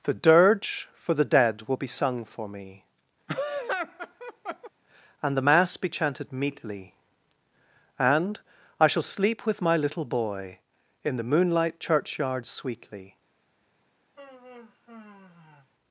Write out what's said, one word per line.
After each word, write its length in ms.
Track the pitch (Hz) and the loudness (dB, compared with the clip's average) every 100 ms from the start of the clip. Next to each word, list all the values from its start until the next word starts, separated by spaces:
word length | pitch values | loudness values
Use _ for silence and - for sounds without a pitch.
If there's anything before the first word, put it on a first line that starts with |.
The 100 | - | -4
dirge 720 | 110 165 165 190 208 - - - _ | 2 6 8 8 4 -2 -10 -12 _
for 160 | - | -4
the 120 | 147 | 0
dead 420 | 127 147 117 107 110 | 4 6 4 0 -4
will 100 | 131 | -4
be 100 | 131 | -4
sung 380 | - 139 123 | -2 -2 -2
for 240 | 110 - 104 | -8 -10 -10
me, 360 | 101 95 95 _ _ _ _ - 508 587 571 480 381 339 - 233 _ 494 _ 392 - - _ _ _ - _ | -10 -14 -20 _ _ _ _ -10 -6 -6 -6 -6 -6 -8 -12 -18 _ -18 _ -14 -12 -16 _ _ _ -20 _
And 140 | 143 135 | -2 0
the 40 | |
mass 360 | 135 160 180 - | 4 4 4 -2
be 120 | 180 | -6
chanted 440 | - 151 131 135 | -2 -4 -4 -10
meetly, 640 | 131 143 139 113 101 95 _ _ _ _ _ _ _ _ _ _ - | -4 -4 -6 -12 -12 -14 _ _ _ _ _ _ _ _ _ _ 0
And 440 | 127 151 185 208 _ _ _ _ | 2 2 0 -6 _ _ _ _
I 80 | 156 | 2
shall 140 | 170 | 4
sleep 440 | - - 202 226 220 | -2 -2 -2 0 -4
with 140 | - | -2
my 160 | 175 165 | 0 2
little 280 | 147 - | 0 -4
boy, 540 | 131 123 110 98 95 92 _ _ _ _ | -4 -2 -2 -4 -8 -14 _ _ _ _
In 100 | 151 | -4
the 80 | 127 | -4
moonlight 560 | 117 151 180 170 165 - | 2 2 4 2 0 -4
churchyard 680 | - 156 - - 135 131 120 | 0 0 0 -6 -4 -4 -8
sweetly. 680 | - 135 113 - 104 95 _ _ _ _ _ _ _ _ _ _ - 277 262 247 247 226 _ - 226 208 202 190 170 156 147 131 _ _ | -8 -8 -8 -12 -16 -16 _ _ _ _ _ _ _ _ _ _ -20 -20 -20 -20 -20 -20 _ -20 -20 -20 -20 -20 -20 -20 -20 _ _ _